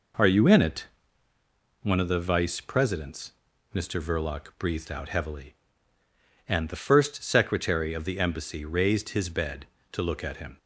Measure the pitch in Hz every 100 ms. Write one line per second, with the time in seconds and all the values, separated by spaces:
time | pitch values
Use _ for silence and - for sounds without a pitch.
0 | _ - 101 98 135 202 80 - - _
1 | _ _ _ _ _ _ _ _ 107 92
2 | 90 90 87 87 87 - - 127 131 85
3 | 69 - - _ _ _ _ 95 82 90
4 | 78 82 80 71 - _ 90 80 - 76
5 | 76 90 80 73 67 _ _ _ _ _
6 | _ _ _ _ - 90 78 87 - 143
7 | 143 - - 120 - 98 - 82 80 80
8 | 82 92 90 80 - 78 76 87 95 104
9 | - 107 87 85 76 69 - _ _ -
10 | 85 76 71 - 65 65